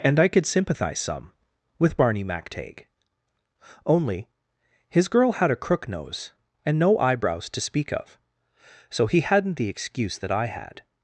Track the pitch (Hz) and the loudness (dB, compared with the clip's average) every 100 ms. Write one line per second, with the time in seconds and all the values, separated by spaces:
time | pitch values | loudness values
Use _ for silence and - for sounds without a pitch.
0 | 139 147 185 196 156 185 190 - 85 - | 4 4 4 4 2 -2 -2 -2 -4 -4
1 | - 73 - _ _ _ _ _ 160 - | -6 -8 -12 _ _ _ _ _ 0 4
2 | 123 104 95 87 - - - - _ _ | 2 2 -4 -6 -8 -12 -12 -16 _ _
3 | _ _ _ _ _ _ - - - 170 | _ _ _ _ _ _ -20 -10 0 2
4 | 139 92 - _ _ _ _ _ _ 170 | 2 -4 -8 _ _ _ _ _ _ 0
5 | 185 240 254 - 170 120 - 175 - 85 | 4 4 4 2 0 0 -2 -4 -2 -10
6 | 67 - - _ _ _ 151 156 175 214 | -10 -12 -14 _ _ _ -2 2 2 4
7 | 127 127 101 85 - - - 147 147 - | 2 2 -2 -2 -8 -10 -4 -4 -4 -6
8 | - _ _ _ _ _ - - _ - | -8 _ _ _ _ _ -20 -20 _ -2
9 | 110 170 - 202 196 156 107 - - - | 2 2 4 2 2 -4 -4 -6 -10 -4
10 | 104 - 95 98 117 - 50 - _ _ | -4 -4 -2 -2 -2 -8 -14 -18 _ _